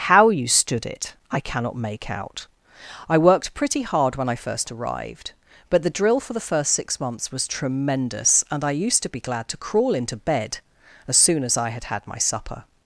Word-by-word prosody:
How 205 +4 +9
you 135 - -1
stood 120 0 +4
it, - - -8 0.2
I - - -1
cannot 120 0 -5
make 110 -3 -8
out. - - -9 0.6
I 160 0 +4
worked 180 +3 +5
pretty 290 -1 -2
hard 140 - 0
when 130 -2 -3
I 120 - -1
first - - -5
arrived; - - -9 0.4
but 175 -2 +3
the 175 - -1
drill 220 +6 +2
for 260 - -10
the 230 - -4
first 155 -8 0
six - - -1
months 120 -5 -6
was 130 -1 -2
tremendous, 130 -5 +2
and 150 -1 -5
I 145 - 0
used 200 - +2
to 190 - -5
be 130 - -10
glad 115 -1 -6
to - - -5
crawl 235 +4 0
into 120 0 -4
bed, 110 - -3 0.5
as 130 - +5
soon 160 -6 +7
as 120 - +3
I 115 0 -2
had 120 +1 -10
had 100 -2 -6
my - - -12
supper. - - -2
135 Hz, 205 wpm, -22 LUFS, 120-180 Hz, 0.6 s, How